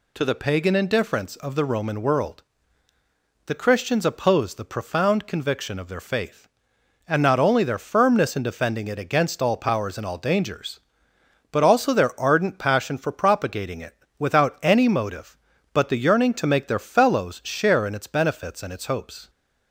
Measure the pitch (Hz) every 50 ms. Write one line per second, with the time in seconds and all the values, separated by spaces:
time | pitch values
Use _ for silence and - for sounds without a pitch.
0 | _ _ _ - 151 131 117 - - 143 147 156 156 190 190 196 196 185 214 226
1 | 208 - - 113 98 - - - - 143 135 151 151 135 120 110 107 110 107 107
2 | 107 139 151 143 104 76 - - _ _ _ _ _ _ _ _ _ _ _ _
3 | _ _ _ _ _ _ _ _ _ - 151 - - 247 254 240 - - 247 220
4 | 170 156 - - - 185 190 160 110 95 - - 107 _ - 117 - - - 160
5 | 180 202 214 214 - - - 165 131 143 135 - - - 104 92 92 90 92 85
6 | - - 131 120 92 - - - _ _ _ _ _ _ _ _ _ _ _ _
7 | _ - 160 147 147 139 131 123 139 190 240 240 190 127 110 98 - - - 214
8 | 240 262 247 214 160 - - 143 120 117 - - 131 117 113 113 104 107 104 101
9 | 95 85 - 151 170 160 - - 131 120 113 - - - 117 110 104 101 92 -
10 | 107 95 90 87 - 127 170 202 175 110 87 - - - - - _ _ _ _
11 | _ _ _ _ _ _ _ _ _ _ - 147 147 170 226 247 - 285 262 220
12 | 143 120 - - 127 135 151 160 180 190 - _ - 143 135 131 - - 143 131
13 | - 147 - - - 196 208 208 - 113 - 104 98 90 87 82 80 - _ _
14 | _ _ _ _ 147 139 - 156 147 127 - _ - 160 196 240 254 240 202 131
15 | 107 101 92 76 - - _ _ _ _ _ _ _ _ _ 147 139 - 139 120
16 | 120 160 202 233 247 254 233 - - 147 143 139 - - 117 104 - - - 240
17 | 262 247 175 110 92 87 90 - _ - - - - 214 185 127 107 101 104 107
18 | - - - 147 160 160 - - - 85 - - - 90 90 92 - - 135 110
19 | - - - - - _ _ _ _ _ _ _ _ _